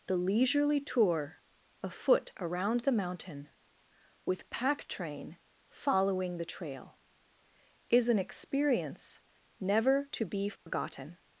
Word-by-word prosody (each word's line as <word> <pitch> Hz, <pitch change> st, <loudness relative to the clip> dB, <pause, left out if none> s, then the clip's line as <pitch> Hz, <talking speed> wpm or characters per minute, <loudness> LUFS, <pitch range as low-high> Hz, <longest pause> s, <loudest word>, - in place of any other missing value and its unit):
The 185 Hz, -, +1 dB
leisurely 260 Hz, +10 st, +3 dB
tour 175 Hz, -, +1 dB, 0.4 s
afoot -, -, +2 dB
around 185 Hz, +7 st, 0 dB
the 275 Hz, -, +2 dB
mountain, 180 Hz, -, -3 dB, 0.8 s
with 185 Hz, -, -3 dB
pack 280 Hz, +4 st, -1 dB
train -, -, -6 dB, 0.3 s
following 190 Hz, -6 st, +1 dB
the 170 Hz, -, -4 dB
trail, 150 Hz, -6 st, -8 dB, 0.9 s
is 240 Hz, 0 st, +5 dB
an 225 Hz, -4 st, +5 dB
experience 275 Hz, +7 st, 0 dB, 0.4 s
never 225 Hz, +8 st, +3 dB
to 260 Hz, -5 st, -2 dB
be 200 Hz, +1 st, -2 dB
forgotten. -, -, -5 dB
200 Hz, 105 wpm, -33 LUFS, 180-260 Hz, 0.9 s, is